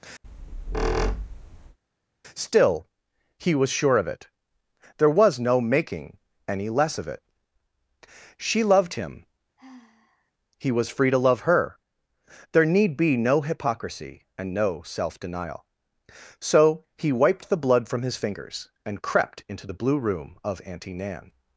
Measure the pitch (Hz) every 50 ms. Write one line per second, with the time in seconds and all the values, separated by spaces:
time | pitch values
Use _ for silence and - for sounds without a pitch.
0 | - - - - - - - - - - - - - - - 50 50 50 50 50
1 | 50 50 55 - - - - - - - - - - - - _ _ _ _ _
2 | _ _ _ _ _ - _ - - - - 220 156 107 85 78 - _ _ _
3 | _ _ _ _ _ _ _ _ - 185 160 139 135 131 - - 151 139 127 113
4 | 90 80 - _ - _ _ _ _ _ _ _ _ _ _ _ _ - _ -
5 | 151 147 151 180 220 208 139 123 120 120 127 127 120 113 127 156 160 - 98 80
6 | 69 - - _ _ _ _ _ _ - 101 98 101 110 113 135 151 160 - -
7 | 85 76 62 - _ _ _ _ _ _ _ _ _ _ _ _ _ _ _ _
8 | - _ - - - - _ _ - - - 214 226 208 190 196 185 175 - 120
9 | 95 73 65 - - _ _ _ _ _ _ _ 254 262 262 247 233 _ _ _
10 | _ _ _ _ _ _ _ _ _ _ _ _ - 139 117 117 113 - - -
11 | 135 131 131 131 127 131 127 113 - 165 175 156 85 - - _ _ _ _ _
12 | _ _ _ _ _ _ - - - _ - 160 160 156 175 196 214 190 139 127
13 | 165 165 135 120 113 123 135 156 139 151 165 _ - 127 113 110 - 87 - -
14 | 78 69 67 67 _ _ _ - 95 95 90 101 107 98 85 76 78 - - -
15 | 92 82 - - - 90 87 87 87 80 69 - _ _ _ _ _ _ _ _
16 | _ - - - - - - _ - - - 156 156 156 156 175 _ _ _ -
17 | - 151 131 117 135 170 190 - - - 202 156 139 127 123 123 120 - - 120
18 | 127 127 117 - - 107 98 - - - - - - _ _ _ _ 110 101 95
19 | - - - 190 - - - - _ - 101 95 - 104 95 - 113 131 147 147
20 | 120 107 95 80 71 73 - - - 107 95 82 - 95 90 87 - 95 92 87
21 | 95 101 90 64 58 - _ _ _ _ _